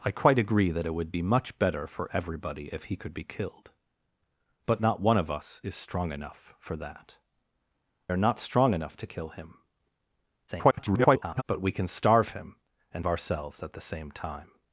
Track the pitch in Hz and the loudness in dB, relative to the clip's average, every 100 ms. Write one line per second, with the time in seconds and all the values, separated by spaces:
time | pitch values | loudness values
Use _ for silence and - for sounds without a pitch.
0 | 107 - 147 131 104 104 92 82 82 82 | -4 4 6 6 4 4 4 2 -2 -2
1 | 82 85 87 123 - - 92 78 76 - | -2 -2 2 2 0 0 0 0 -8 -8
2 | 90 98 87 80 76 71 73 80 - 98 | -4 -4 -4 -8 -8 -8 -8 -10 -6 -8
3 | 80 78 - - 98 - - _ _ _ | -6 -10 -12 -8 -8 -8 -20 _ _ _
4 | _ _ _ _ _ _ - 113 113 85 | _ _ _ _ _ _ 0 2 2 4
5 | 104 110 78 76 - - 101 - - 90 | 4 4 2 -4 -6 -10 -10 -8 -6 -4
6 | 87 71 73 - - - - 80 76 76 | -2 -4 -10 -14 -20 -20 -10 -8 -8 -14
7 | - - _ _ _ _ _ _ _ _ | -20 -20 _ _ _ _ _ _ _ _
8 | - 90 107 120 - 123 131 90 76 - | -2 2 2 0 0 4 4 2 -4 -10
9 | - - 80 - 82 - _ _ _ _ | -12 -10 -10 -12 -16 -20 _ _ _ _
10 | _ _ _ _ _ 87 135 - - 98 | _ _ _ _ _ 2 2 2 0 4
11 | 127 135 87 - - 82 92 - 92 - | 6 4 0 -6 -4 -2 0 -2 -4 2
12 | 104 113 107 95 95 - _ _ _ 87 | 6 6 4 -6 -14 -18 _ _ _ -4
13 | 87 85 - 80 73 - 78 - - 82 | -2 -2 -2 -4 -6 -10 -12 -10 -10 -10
14 | 76 - 80 73 - _ _ | -10 -10 -10 -10 -14 _ _